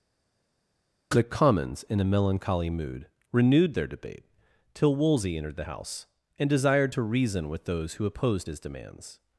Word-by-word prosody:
The - - +6
Commons 65 -3 +1
in 105 -2 +1
a - - +1
melancholy 95 -3 0
mood 75 -6 -7 0.3
renewed 135 +6 +5
their 75 - -2
debate 70 0 -14 0.5
till 145 -2 +3
Wolsey 140 - +1
entered 75 -2 -8
the - - -8
House - - -9 0.3
and 145 - +1
desired 140 -1 +3
to 130 - -2
reason 110 -8 -1
with 80 +2 -9
those 80 -3 -5
who 105 - -5
opposed 100 -5 -2
his 75 -3 -9
demands. 70 -2 -14
100 Hz, 155 wpm, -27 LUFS, 80-130 Hz, 0.5 s, The